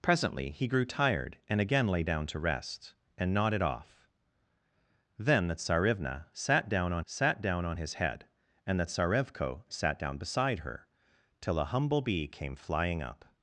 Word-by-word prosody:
Presently 75 - +2
he 75 - -2
grew 130 +1 +3
tired 125 +1 +1
and 105 -1 +2
again 120 +4 +4
lay 90 -4 +1
down 80 -2 -1
to 80 +1 -5
rest, 75 -5 -3 0.2
and 90 +1 0
nodded 105 0 +3
off. 90 - -3 1.1
Then 85 - +4
the 85 - -2
Tsarivna 80 - +1
sat - - +3
down 90 -4 +1
on 85 -1 -2
sat - - +2
down 90 -4 0
on 85 0 -3
his 80 -2 -5
head, - - -2 0.4
and 95 -2 0
the 85 - +2
Tsarevko 85 - 0
sat - - -1
down 70 0 -4
beside - - 0
her, - - -10 0.5
till - - 0
a - - +1
humble 145 +4 +1
bee 90 - -1
came 70 -3 -9
flying 85 +3 -1
up. 65 - -11
85 Hz, 170 wpm, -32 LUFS, 80-110 Hz, 1.1 s, again